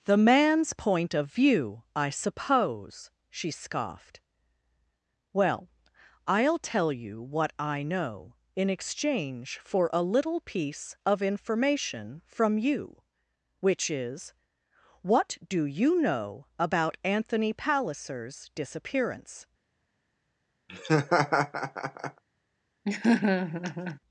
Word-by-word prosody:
"The 200 0 +6
man's 295 +8 +7
point 175 -5 0
of 145 -2 -1
view, 145 - +3
I 145 -1 +1
suppose," 140 - -1 0.2
she - - -5
scoffed. - - -8 1.1
"Well, - - +2 0.6
I'll 240 - +4
tell 205 - 0
you 115 -5 -8
what 155 +5 -2
I 145 -1 -2
know, 145 - -5 0.2
in 190 +1 +1
exchange 155 - -3
for 180 -4 0
a 170 +1 +2
little 285 - +1
piece 155 - -6
of 200 0 +3
information 200 - -1
from 215 -2 +1
you, 275 +6 -2 0.6
which 190 -2 +2
is 135 +1 -6 0.7
what 390 - +3
do 165 -4 0
you 255 - +3
know 120 - -2
about 165 -1 +1
Anthony 220 +3 +1
Palliser's 145 - -3
disappearance?" 160 - -5
180 Hz, 90 wpm, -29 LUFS, 145-235 Hz, 1.1 s, man's